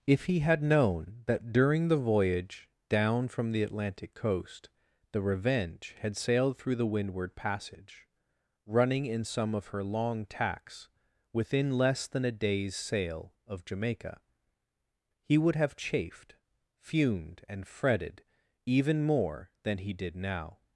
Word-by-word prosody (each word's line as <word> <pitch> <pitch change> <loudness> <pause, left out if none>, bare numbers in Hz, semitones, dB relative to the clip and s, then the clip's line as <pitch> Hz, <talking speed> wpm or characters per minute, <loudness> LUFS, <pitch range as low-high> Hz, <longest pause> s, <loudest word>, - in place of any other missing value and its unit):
If 140 -1 +5
he 180 -2 +2
had 165 0 +4
known 120 - +3
that 115 -1 -1
during 145 +7 +5
the 160 -1 +5
voyage 95 -7 +1 0.2
down 110 +4 +3
from 120 -1 -3
the 110 -1 +1
Atlantic 105 -2 -5
coast - - -3 0.4
the 105 - -1
Revenge 100 -1 -1
had 105 -1 -4
sailed 125 +3 +2
through 130 -2 -2
the 115 -3 0
Windward 95 -3 -3
Passage, 100 -1 -7 0.6
running 125 +5 +3
in 115 -1 -2
some 110 0 -2
of 105 -4 -3
her 100 -1 -5
long 110 +2 -2
tacks - - -5 0.4
within 135 +4 +1
less 130 +1 +3
than 130 -2 -2
a 125 - +1
day's 100 -3 -1
sail 90 -4 -3
of 95 -4 -10
Jamaica, 110 +4 -5 1.0
he 150 0 +4
would 165 +1 +4
have 150 -2 +1
chafed, - - -4 0.4
fumed, 95 - -1
and 95 -1 -10
fretted - - -1 0.4
even 140 +5 +3
more 95 - 0
than 105 -2 -2
he 100 +2 -6
did 90 -1 -7
now. 90 -3 -6
110 Hz, 140 wpm, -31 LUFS, 100-130 Hz, 1.0 s, If